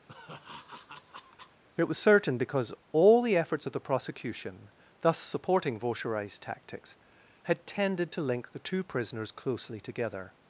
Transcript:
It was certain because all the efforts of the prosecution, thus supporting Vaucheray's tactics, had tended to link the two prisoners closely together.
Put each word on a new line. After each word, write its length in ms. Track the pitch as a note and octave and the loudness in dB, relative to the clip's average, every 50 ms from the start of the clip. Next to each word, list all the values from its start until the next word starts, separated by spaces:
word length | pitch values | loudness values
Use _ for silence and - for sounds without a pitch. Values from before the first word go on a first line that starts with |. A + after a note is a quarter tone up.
| _ - - - - - - C#3 - - - - - - - - - - C#3+ - _ _ - - - - - - - - _ _ _ _ _ | _ -20 -20 -20 -18 -18 -18 -18 -18 -18 -18 -18 -16 -16 -18 -18 -18 -20 -20 -20 _ _ -20 -20 -20 -20 -20 -20 -20 -20 _ _ _ _ _
It 140 | - E3 - | 0 0 0
was 80 | D#3+ | 0
certain 400 | - - G#3+ G#3 G3+ - D#3 B2+ | 4 6 8 8 8 6 2 0
because 360 | A#2 A#2+ - - C3+ A#2+ A2 - _ _ _ | 0 -2 0 0 -2 -2 -2 -8 _ _ _
all 320 | - D#3 F3 G#3 A3+ A#3+ | 4 8 10 10 10 8
the 140 | A#3+ A#3+ G3+ | 6 4 2
efforts 280 | E3+ D#3 - E3 C#3+ - | 2 2 0 -4 -4 -4
of 80 | C#3 | -4
the 80 | - C3+ | -6 -6
prosecution, 880 | - - C#3 B2+ - - - - - A#2+ G#2 - - G2+ F#2 G2 G#2 G2+ _ _ - - _ _ | -2 0 0 0 0 -4 -12 -8 -8 -8 -8 -6 -10 -10 -12 -12 -20 -20 _ _ -20 -20 _ _
thus 160 | - E3 D#3+ | 2 2 2
supporting 640 | - - - - - - - F#3 F#3 - C#3+ A#2 G#2 | 2 -6 -6 -6 -4 0 2 0 2 2 -2 -4 -2
Vaucheray's 600 | A2+ B2 A2+ - - A#2+ A2 G#2+ G#2 G2+ - - | -4 -4 -4 -2 -4 -4 -4 -4 -4 -6 -10 -14
tactics, 580 | - - - - _ - - - - - - _ _ _ _ - - _ - _ | -10 -10 -10 -10 _ -14 -14 -14 -14 -16 -20 _ _ _ _ -20 -20 _ -20 _
had 220 | _ - F3+ F3 _ | _ -2 -2 -2 _
tended 480 | - - - G3+ G3 F#3+ E3+ F3 D#3+ | -8 -2 0 0 0 0 -2 -2 -4
to 100 | - - | -2 -4
link 320 | D#3 B2+ B2 A#2+ A#2 - | 0 0 0 -2 -4 -8
the 60 | - B2 | -14 -10
two 240 | _ - F#3 F#3 | _ -4 -4 -4
prisoners 480 | F#3 - - C3 A2+ - B2 A2 A2 G2+ | -4 -2 -4 -4 -4 -4 -6 -8 -8 -8
closely 480 | - - - C#3+ A#2+ G2+ - - A#2 G#2 | -10 -6 -4 -4 -4 -4 -6 -10 -12 -10
together. 540 | - - A#2 - A#2 A2 G2+ F#2+ F#2 F#2 - _ _ | -10 -10 -6 -4 -4 -4 -4 -8 -12 -14 -18 _ _